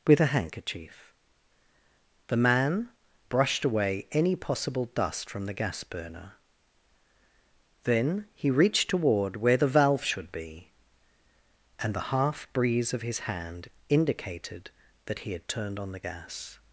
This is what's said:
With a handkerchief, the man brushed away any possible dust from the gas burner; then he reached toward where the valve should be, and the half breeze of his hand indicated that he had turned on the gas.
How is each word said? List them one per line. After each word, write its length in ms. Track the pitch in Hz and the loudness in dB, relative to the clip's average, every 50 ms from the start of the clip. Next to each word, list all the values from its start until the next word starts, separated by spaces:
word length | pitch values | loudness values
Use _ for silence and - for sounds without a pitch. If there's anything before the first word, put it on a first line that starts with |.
| _ | _
With 120 | - 151 143 | 8 6 8
a 140 | 160 135 139 | 6 2 2
handkerchief, 800 | 131 87 78 - - - - - 90 80 - - - - - _ _ _ _ _ _ _ _ _ _ _ _ _ _ _ _ _ _ _ _ _ _ _ | -2 -2 -4 -10 -10 -10 -10 -10 -10 -12 -16 -20 -20 -20 -20 _ _ _ _ _ _ _ _ _ _ _ _ _ _ _ _ _ _ _ _ _ _ _
the 100 | - 120 | -2 0
man 520 | 117 120 123 123 127 135 143 170 208 240 - _ _ _ _ _ _ _ _ | 4 4 4 4 4 2 2 0 -2 -4 -8 _ _ _ _ _ _ _ _
brushed 340 | - 127 135 131 - - - | 2 2 2 2 0 0 0
away 440 | 135 110 107 101 98 98 98 - _ | 0 2 2 0 0 0 -4 -6 _
any 240 | - 151 165 180 185 | 0 0 2 2 0
possible 540 | 180 - - 135 - - 139 127 131 123 120 _ | -2 -2 -4 -4 -4 -4 -4 -4 -4 -4 -2 _
dust 340 | - 101 80 - - - - | -2 -2 -2 -2 -8 -12 -10
from 160 | - 101 98 | -10 -8 -8
the 80 | 101 98 | -6 -4
gas 300 | - 113 95 - - - | -4 -4 -4 -4 -8 -12
burner; 540 | _ - 87 82 85 82 85 85 95 - _ _ _ _ _ _ _ _ _ _ _ _ _ _ _ _ _ _ _ _ _ _ _ _ _ _ _ _ _ _ | _ -10 -10 -10 -10 -12 -14 -16 -18 -20 _ _ _ _ _ _ _ _ _ _ _ _ _ _ _ _ _ _ _ _ _ _ _ _ _ _ _ _ _ _
then 420 | 123 117 113 120 147 180 208 208 _ _ | 0 2 2 2 0 -2 -4 -6 _ _
he 160 | _ - 143 | _ 0 2
reached 400 | 127 135 170 214 208 - - - | 6 6 6 6 4 0 0 0
toward 460 | 190 180 165 139 110 101 98 98 95 | 0 2 4 4 4 4 2 -2 -4
where 220 | 104 110 120 123 | 0 4 4 4
the 120 | 127 147 135 | 4 4 4
valve 340 | 127 151 143 143 143 131 - | 6 6 6 6 4 2 0
should 280 | - - 98 80 80 | -4 -6 -6 -8 -10
be, 400 | - 82 82 80 80 82 82 _ _ _ _ _ _ _ _ _ _ _ _ _ _ _ _ _ _ _ _ _ _ | -10 -10 -10 -10 -14 -18 -20 _ _ _ _ _ _ _ _ _ _ _ _ _ _ _ _ _ _ _ _ _ _
and 160 | - - 107 98 | -4 -4 -2 -2
the 160 | - - - | -4 -4 -2
half 420 | 135 131 135 147 147 - - _ | 0 2 2 0 0 -6 -14 _
breeze 440 | _ 127 123 123 117 120 117 - - | _ 0 2 2 2 2 0 0 -4
of 80 | 117 113 | -4 -4
his 260 | 120 113 - - - | -6 -6 -6 -4 -6
hand 380 | 101 87 85 85 85 87 87 - _ _ _ _ | -6 -6 -6 -8 -10 -12 -14 -16 _ _ _ _
indicated 840 | 143 151 160 147 127 - - 95 87 82 - - 95 90 - - _ _ _ _ _ _ _ | 2 4 4 2 -2 -4 -6 -10 -10 -10 -12 -12 -14 -14 -14 -18 _ _ _ _ _ _ _
that 140 | - 107 - | -8 -8 -8
he 140 | - 113 92 | -6 -8 -8
had 140 | 85 _ | -8 _
turned 300 | - - 113 107 101 98 | -8 -6 -6 -6 -6 -6
on 140 | 101 101 95 | -8 -8 -8
the 100 | 95 92 | -10 -8
gas. 640 | - 90 85 85 80 - - - - - - - _ _ | -8 -10 -10 -10 -12 -14 -14 -14 -14 -16 -18 -20 _ _